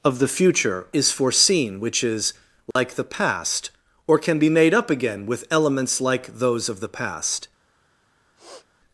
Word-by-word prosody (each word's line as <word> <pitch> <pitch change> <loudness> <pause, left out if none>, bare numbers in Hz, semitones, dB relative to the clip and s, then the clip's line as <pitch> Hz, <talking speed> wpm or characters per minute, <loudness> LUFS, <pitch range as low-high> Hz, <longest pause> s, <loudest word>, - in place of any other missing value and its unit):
Of 145 -4 +1
the 135 +1 +1
future, 165 - +1
is 140 -2 +3
foreseen 130 - +3
which 115 +3 -1
is 110 -4 -1 0.3
like - - -2
the - - -5
past - - -2 0.3
or 155 -1 +4
can 160 +1 -1
be 155 +1 +3
made 160 0 +5
up 235 -8 +1
again 115 -8 -3
with 120 +2 -6
elements 140 -6 +1
like 130 -2 -3
those 120 -2 0
of 105 -5 -9
the - - -8
past. - - -4
130 Hz, 155 wpm, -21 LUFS, 115-155 Hz, 0.3 s, made